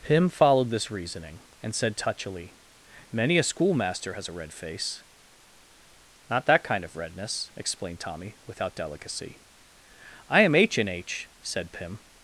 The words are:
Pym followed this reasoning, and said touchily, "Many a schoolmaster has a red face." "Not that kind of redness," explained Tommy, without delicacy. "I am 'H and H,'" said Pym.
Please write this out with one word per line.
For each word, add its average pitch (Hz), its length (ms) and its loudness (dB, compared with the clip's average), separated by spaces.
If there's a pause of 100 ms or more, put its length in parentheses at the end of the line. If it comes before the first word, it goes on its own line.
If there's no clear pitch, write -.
Pym 170 280 4
followed 131 420 6
this 113 200 -2
reasoning, 87 500 -10 (200)
and 113 140 -6
said 110 200 0
touchily, 95 600 -6 (560)
"Many 123 260 2
a 156 60 4
schoolmaster 113 680 0
has 98 140 -10
a 85 60 -10
red 82 180 -10
face." - 520 -8 (1200)
"Not 123 200 0
that 156 160 6
kind 101 200 -2
of 85 120 -14
redness," 90 600 -8
explained - 440 -6
Tommy, 87 360 -10 (100)
without 104 300 -6
delicacy. - 680 -10 (880)
"I 165 120 8
am 160 140 6
'H 190 220 6
and 104 120 0
H,'" - 380 -8 (140)
said 85 300 -6
Pym. 92 280 -10 (240)